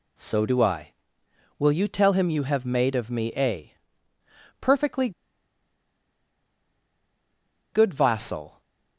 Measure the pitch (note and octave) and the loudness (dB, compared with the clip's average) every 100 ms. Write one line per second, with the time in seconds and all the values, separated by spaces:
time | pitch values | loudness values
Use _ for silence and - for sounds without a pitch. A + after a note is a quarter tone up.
0 | _ _ - G#2+ G#2+ B2+ G#2+ E2 D2 _ | _ _ -4 -2 0 2 2 0 -10 _
1 | _ _ _ _ _ _ D3 D3+ G3+ - | _ _ _ _ _ _ 0 0 -2 2
2 | G3+ F#3+ F3+ D#3 C3+ C#3 B2+ B2 B2+ C3 | 2 4 0 -2 -2 -4 -2 0 0 0
3 | A2+ A#2+ A2+ C3+ C3+ F2+ - _ _ _ | -4 -4 -4 -2 -2 -2 -10 _ _ _
4 | _ _ _ - - _ - C#4 C#4+ - | _ _ _ -20 -20 _ 0 0 0 -2
5 | B3+ - _ _ _ _ _ _ _ _ | -4 -6 _ _ _ _ _ _ _ _
6 | _ _ _ _ _ _ _ _ _ _ | _ _ _ _ _ _ _ _ _ _
7 | _ _ _ _ _ _ _ - A3 C#3 | _ _ _ _ _ _ _ 2 2 4
8 | C3 A2 - D#2+ D2 _ _ _ _ | 2 2 -4 -8 -8 _ _ _ _